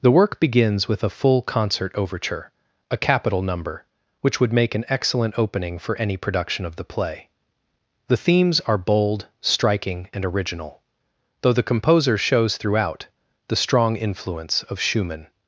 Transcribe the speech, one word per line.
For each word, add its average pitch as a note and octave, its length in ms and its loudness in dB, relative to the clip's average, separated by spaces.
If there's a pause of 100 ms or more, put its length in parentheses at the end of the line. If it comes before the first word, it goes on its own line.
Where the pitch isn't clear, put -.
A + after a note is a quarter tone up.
The B2 100 6
work F#3 280 4
begins A2+ 480 2
with A2 160 -2
a G2+ 80 0
full C3 320 2
concert G2+ 500 -2
overture, F#2 580 -6 (380)
a B2 80 -2
capital A2 460 0
number, E2+ 420 -4 (360)
which - 180 0
would A#2 120 2
make A#2+ 220 2
an A2 160 -4
excellent A#2+ 480 -2
opening F#2 400 -2
for - 200 -4
any G2+ 200 -2
production F#2 480 -4
of E2 120 -8
the - 60 -10
play. E2 460 -6 (800)
The B2 100 4
themes F3 440 2
are G#2+ 180 0
bold, G#2 480 0 (140)
striking, G2 720 -2
and F#2+ 120 -4
original, F2 560 -6 (600)
though B2+ 120 4
the A#2 120 2
composer C3+ 520 2
shows A2+ 400 2
throughout G2+ 500 -2 (420)
the A2 80 0
strong A#2 400 2
influence F2+ 720 -4
of G2 100 -6
Schumann. E2+ 480 -2 (200)